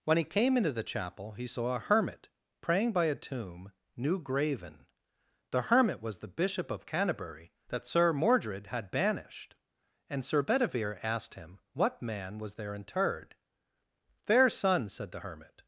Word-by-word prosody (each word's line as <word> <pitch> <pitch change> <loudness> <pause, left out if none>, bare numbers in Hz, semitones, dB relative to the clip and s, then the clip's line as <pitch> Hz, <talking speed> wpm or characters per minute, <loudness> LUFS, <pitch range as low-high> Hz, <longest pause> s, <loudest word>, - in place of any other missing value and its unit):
When 160 +1 +4
he 165 +5 +1
came 255 +3 +5
into 180 -11 +3
the 115 -4 -5
chapel 105 0 -6
he 120 +4 -7
saw 125 +1 -2
a - - -6
hermit 215 +2 +2 0.3
praying 195 +8 +2
by 175 -5 +3
a 155 -2 +1
tomb 95 -9 -9 0.2
new 145 +10 0
graven. 135 - -3 0.6
The 125 - +1
hermit 235 - +5
was 110 -4 -6
the 110 -4 -12
Bishop 185 - -1
of - - -6
Canterbury 90 - -3 0.2
that - - -5
Sir 170 0 +5
Mordred 140 - +2
had 110 -3 -5
banished, - - -2 0.5
and 135 -2 -4
Sir 150 - +3
Bedivere 125 - +1
asked 110 0 -2
him 90 +4 -15
what - - 0
man 105 -3 -5
was 105 -1 -9
there 105 -2 -6
interred. 135 - -2 0.8
"Fair 250 +3 +7
son," 180 - +2
said - - -7
the - - -8
hermit - - -13
125 Hz, 165 wpm, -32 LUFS, -, 0.8 s, Fair